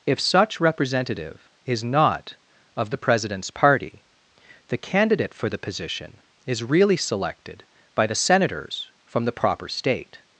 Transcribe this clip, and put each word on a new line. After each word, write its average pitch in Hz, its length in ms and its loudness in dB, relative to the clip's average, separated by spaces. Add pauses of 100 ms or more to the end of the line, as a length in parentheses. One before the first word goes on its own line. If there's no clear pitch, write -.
If 135 140 0
such - 400 2
Representative 127 880 -2 (160)
is 117 180 -4
not 120 540 0 (400)
of 110 140 -4
the 135 60 -4
President's 107 540 0
party, 131 540 2 (640)
the 120 80 -2
candidate 196 580 0
for 110 140 -4
the - 100 -4
position - 600 -10 (280)
is 120 160 -4
really 175 340 4
selected 85 680 -6 (300)
by 110 120 4
the 107 80 -2
Senators - 760 0 (140)
from 117 200 -2
the 120 80 0
proper 90 360 -2
state. - 520 -4 (200)